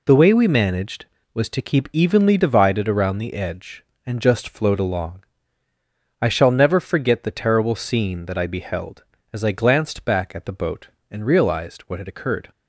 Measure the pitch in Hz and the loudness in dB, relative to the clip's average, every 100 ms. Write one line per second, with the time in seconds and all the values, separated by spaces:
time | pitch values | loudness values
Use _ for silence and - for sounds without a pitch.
0 | - 135 170 226 226 127 101 92 101 - | 4 6 6 6 2 2 0 -2 -6 -12
1 | - _ _ 113 110 - - 139 131 160 | -20 _ _ -6 -4 -6 -2 -2 0 -2
2 | 175 208 202 202 165 117 98 98 104 101 | 2 4 4 2 4 4 4 2 -2 0
3 | 95 101 113 110 90 85 - - _ _ | 0 -2 -6 -6 -8 -8 -16 -20 _ _
4 | - 120 127 117 - - 107 98 95 87 | -8 0 2 2 -4 -2 0 0 -2 -4
5 | 82 92 _ _ _ _ _ _ _ _ | -6 -10 _ _ _ _ _ _ _ _
6 | _ _ 117 - 127 127 143 180 - 165 | _ _ -4 4 2 4 4 2 0 -2
7 | 123 117 107 - 113 110 110 113 - 117 | 0 0 -2 -4 0 0 0 -4 -2 -2
8 | 101 87 87 90 87 90 - 90 - - | -2 -4 -6 -6 -4 -6 -6 -8 -8 -16
9 | _ _ _ 107 107 98 117 139 160 - | _ _ _ -4 -4 0 2 2 0 -8
10 | - 98 92 - - 95 85 82 - _ | -2 -2 -4 -10 -12 -6 -6 -6 -14 _
11 | _ 107 107 180 107 82 85 - - 90 | _ -8 -2 0 0 -2 -8 -18 -12 -10
12 | 92 - 135 107 - _ | -10 -12 -8 -8 -8 _